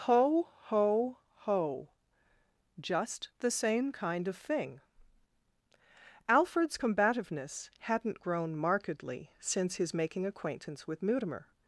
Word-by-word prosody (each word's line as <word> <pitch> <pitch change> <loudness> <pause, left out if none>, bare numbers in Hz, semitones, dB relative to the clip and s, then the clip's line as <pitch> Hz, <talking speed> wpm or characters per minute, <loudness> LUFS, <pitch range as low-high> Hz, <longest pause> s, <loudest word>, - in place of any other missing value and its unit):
Ho, 275 +8 +6 0.2
ho, 220 +3 +3 0.2
ho! 160 -9 -1 0.9
Just - - -2
the 245 -1 +1
same 235 +4 +2
kind 175 -6 -3
of 190 - -2
thing.' 300 +10 -4 1.5
Alfred's 335 0 +5
combativeness 210 - +1
hadn't 225 -2 -1
grown 170 -3 -2
markedly 160 -5 -2
since 185 -1 0
his 180 -5 -1
making 170 +3 -1
acquaintance 160 -6 -7
with 160 +1 -7
Mutimer. 230 +7 -1
200 Hz, 105 wpm, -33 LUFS, 170-240 Hz, 1.5 s, Ho